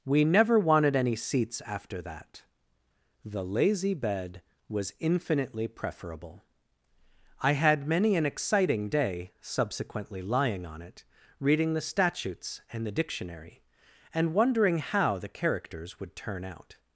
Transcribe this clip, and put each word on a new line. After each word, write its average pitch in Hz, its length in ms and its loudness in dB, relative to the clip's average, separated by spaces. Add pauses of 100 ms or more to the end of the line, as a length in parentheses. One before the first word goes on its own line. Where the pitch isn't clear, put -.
We 147 200 4
never 214 320 6
wanted 156 380 6
any 127 200 2
seats - 460 -2
after 98 400 -8
that. 80 420 -14 (800)
The 101 220 -4
lazy 175 480 2
bed 98 480 -4 (260)
was 104 320 -2
infinitely 143 680 0
preferable. 82 760 -10 (1000)
I 139 100 2
had 147 360 2
many 190 280 2
an 160 100 2
exciting 139 640 0
day, 98 420 -2 (100)
subsequently, - 840 -4
lying 107 420 0
on 80 160 -10
it 87 220 -16 (360)
reading 151 340 2
the 156 80 0
statutes - 800 -2 (100)
and 113 140 -4
the 107 60 -4
dictionary, 87 720 -6 (500)
and 165 220 0
wondering 220 420 4
how 151 400 0
the 95 100 -8
characters 92 720 -4
would 90 160 -10
turn 92 300 -6
out. 90 300 -14 (200)